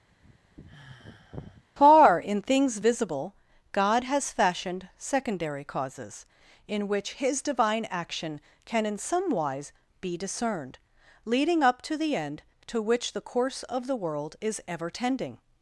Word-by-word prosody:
Far, 295 +1 +10
in 205 0 -3
things 265 0 +2
visible, 200 - -1 0.4
God 210 +5 +3
has 280 0 -1
fashioned 185 0 0
secondary 175 - -4
causes, 130 0 -8 0.4
in 210 -1 -4
which 205 -1 -2
His 265 +1 -1
divine 225 -6 +1
action 165 -4 -6 0.2
can 225 -2 -1
in 210 -1 -3
some 350 - -2
wise 145 - -3 0.3
be 180 -2 -5
discerned, 195 - -5 0.5
leading 285 +7 +2
up 250 0 +4
to 310 -1 -5
the 310 -3 -1
end 150 - -6 0.2
to 230 - -2
which 235 +3 0
the 205 - -8
course 255 +1 -2
of 255 +1 -6
the 275 - -1
world 155 -7 -6
is 215 0 -4
ever 170 -1 -7
tending. 250 +6 -4
220 Hz, 135 wpm, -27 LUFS, 175-255 Hz, 0.5 s, Far